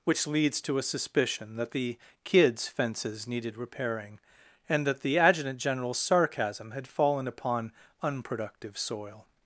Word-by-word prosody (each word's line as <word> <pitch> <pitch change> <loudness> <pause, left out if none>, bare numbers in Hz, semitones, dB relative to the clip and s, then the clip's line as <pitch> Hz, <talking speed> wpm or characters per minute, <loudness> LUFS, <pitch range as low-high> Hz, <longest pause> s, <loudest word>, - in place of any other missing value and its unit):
Which 160 -2 +2
leads 150 -1 +2
to 140 -3 -1
a 135 - 0
suspicion 110 -4 -1
that 120 0 -4
the 125 -3 -3 0.3
Kid's 125 -12 +5
fences 110 -1 -3
needed 120 -2 -5
repairing, 115 -4 -6 0.5
and 150 -2 +1
that 140 0 0
the 140 +5 +2
adjutant 155 -7 +5
general's 125 -1 -1
sarcasm 115 - +2
had 135 +2 -9
fallen 145 -1 +1
upon 120 -2 -3 0.3
unproductive 115 -7 -6
soil. 105 0 -6
125 Hz, 140 wpm, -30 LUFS, 115-140 Hz, 0.5 s, Kid's